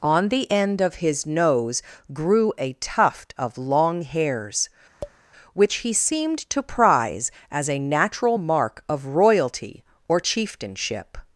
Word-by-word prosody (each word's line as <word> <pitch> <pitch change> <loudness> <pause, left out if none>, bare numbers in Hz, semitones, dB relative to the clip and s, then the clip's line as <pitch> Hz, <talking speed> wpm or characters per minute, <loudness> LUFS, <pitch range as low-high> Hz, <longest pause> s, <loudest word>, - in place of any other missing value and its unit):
On 160 +7 +3
the 255 -1 -1
end 200 -1 +1
of 185 -2 +1
his 155 -3 -2
nose 155 -7 +1 0.3
grew 205 +10 +2
a 130 -1 -5
tuft 130 - 0
of 125 -1 -6
long 155 +6 +1
hairs, 140 -9 -2 0.9
which 205 +2 +4
he 235 - -4
seemed 315 +7 +1
to 280 - 0
prize 125 - +3 0.2
as 145 +1 -3
a 140 -1 -2
natural 205 - +1
mark 160 - -1
of 145 -3 -4
royalty 165 - +2 0.2
or 170 +2 +2
chieftainship. 175 - -4
160 Hz, 130 wpm, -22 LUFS, 140-205 Hz, 0.9 s, which